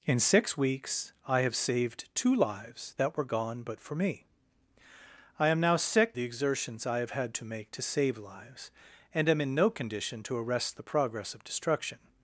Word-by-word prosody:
In 130 -5 +3
six 195 - +6
weeks 135 -1 -1
I 130 -1 +3
have 125 -3 +1
saved 120 -2 -1
two 250 0 +4
lives 110 - -2
that 140 +4 0
were 150 - 0
gone 115 0 -3
but 115 -2 -9
for - - -10
me. 185 +6 -2 1.1
I 155 0 +4
am 160 0 +3
now 170 0 +5
sick 220 +7 +3
the 120 - -5
exertions 120 -1 -2
I 120 -1 0
have 120 -1 -3
had 125 -4 -3
to 120 - -4
make 110 -1 -9
to 130 - -8
save 130 -2 +1
lives, 100 -2 -15 0.4
and 155 -1 +2
am 160 -2 +5
in 135 -2 -1
no 185 +9 +5
condition 110 - -5
to 125 - -4
arrest 120 +1 -1
the - - -13
progress 115 -10 -1
of - - -21
destruction. - - -2
125 Hz, 190 wpm, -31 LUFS, 115-150 Hz, 1.1 s, six